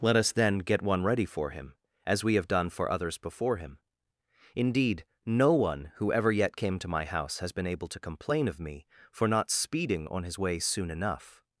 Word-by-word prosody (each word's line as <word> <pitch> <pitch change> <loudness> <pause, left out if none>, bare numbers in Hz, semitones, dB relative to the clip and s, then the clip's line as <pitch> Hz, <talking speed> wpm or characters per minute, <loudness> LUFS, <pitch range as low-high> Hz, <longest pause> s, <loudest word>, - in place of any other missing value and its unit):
Let 115 +1 +5
us 110 -1 +6
then 105 -3 +3
get 100 +3 +1
one 95 -2 +1
ready 110 +2 +2
for - - -5
him, 70 +1 -13 0.3
as 100 +1 +2
we 110 0 +3
have 100 -5 +2
done 90 -3 +1
for - - -2
others 85 -2 -2
before - - -2
him; - - -13 0.8
indeed, 120 -8 +1 0.2
no 130 +7 +6
one 80 - +1
who 105 0 0
ever 115 0 +4
yet 105 -3 +2
came 95 -4 -2
to 95 - -8
my 80 -2 -2
house - - -3
has 90 - -5
been 95 0 -4
able 90 -1 -5
to - - -10
complain 140 - -2
of - - -5
me 75 -1 -11 0.2
for 115 - +1
not 110 0 +2
speeding 125 - +1
on 95 +3 -5
his 90 +2 -8
way 90 -3 0
soon 90 +1 0
enough. 80 +1 -6
95 Hz, 210 wpm, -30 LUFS, 85-115 Hz, 0.8 s, us